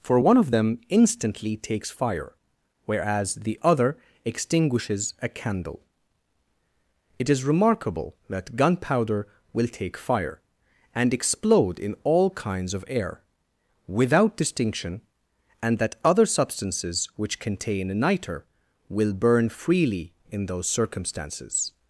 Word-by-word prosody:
For 125 -1 +3
one 230 - +7
of 225 - +4
them 115 0 +2
instantly 180 - +3
takes 110 0 -5
fire, - - -4 0.5
whereas 105 -2 -1
the 110 0 -5
other 150 -5 +4 0.3
extinguishes 115 -5 0
a 120 - -3
candle. 95 -8 -7 1.4
It 130 +3 -2
is 135 -2 +3
remarkable 205 +10 +2
that 95 +6 -8
gunpowder 120 -11 +1 0.3
will 115 +1 +1
take 95 -6 -8
fire, - - -3 0.5
and 120 +2 +2
explode 125 - +3
in 105 +1 -5
all 175 +6 +5
kinds 95 - -6
of 95 -1 -6
air, - - -4 0.7
without 130 - +4
distinction, 110 - -2 0.6
and 115 0 +1
that 110 -1 -1
other 185 +8 +7
substances 95 - -1
which 105 0 -4
contain 100 -2 -4
nitre 135 - -1 0.5
will 105 0 0
burn 120 +3 +4
freely 110 - 0 0.2
in 100 -2 -5
those 90 0 -4
circumstances. 110 -6 -2
115 Hz, 120 wpm, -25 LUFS, 100-145 Hz, 1.4 s, one